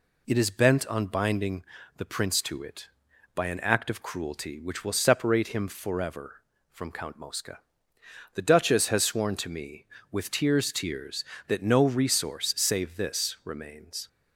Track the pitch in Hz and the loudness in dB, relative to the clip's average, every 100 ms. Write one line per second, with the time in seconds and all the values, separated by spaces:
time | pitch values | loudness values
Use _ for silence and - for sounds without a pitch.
0 | _ _ - 117 107 - 127 135 - 110 | _ _ 0 2 2 6 6 6 2 -2
1 | 98 95 104 104 98 92 - - - - | 0 0 0 0 -2 -4 -10 -20 -20 -12
2 | - - 98 - - 71 69 - - _ | -8 -2 0 0 -4 -8 -10 -14 -20 _
3 | _ _ _ - 90 87 101 113 - 113 | _ _ _ -4 -2 -2 2 2 2 -8
4 | - 90 76 73 80 73 82 - 101 - | -6 -6 -6 -6 -10 -8 -8 -6 -4 0
5 | - 123 113 113 110 110 98 - 104 90 | 2 2 2 0 0 -4 -6 -6 -4 -4
6 | 85 73 69 - _ _ _ - 85 - | -4 -8 -16 -18 _ _ _ -12 -12 -8
7 | 82 73 73 - - - _ _ _ _ | -12 -12 -12 -12 -12 -18 _ _ _ _
8 | - - - - 95 165 - 117 - 104 | -20 -20 -10 -4 6 6 8 4 4 2
9 | - 110 104 98 90 82 71 73 _ - | 2 2 0 -2 -6 -6 -10 -14 _ -20
10 | _ 101 - - 147 143 - - 90 67 | _ -6 -4 0 4 4 2 -4 -4 -6
11 | 71 - - - - 101 101 123 139 123 | -8 -10 -10 -16 -2 -2 4 6 6 4
12 | 131 - 78 67 - - - 98 85 87 | 2 2 -2 -4 -4 0 0 0 -2 -4
13 | 90 - - - - 76 76 76 78 - | -4 -2 -4 -6 -10 -10 -10 -16 -14 -12
14 | - _ _ | -12 _ _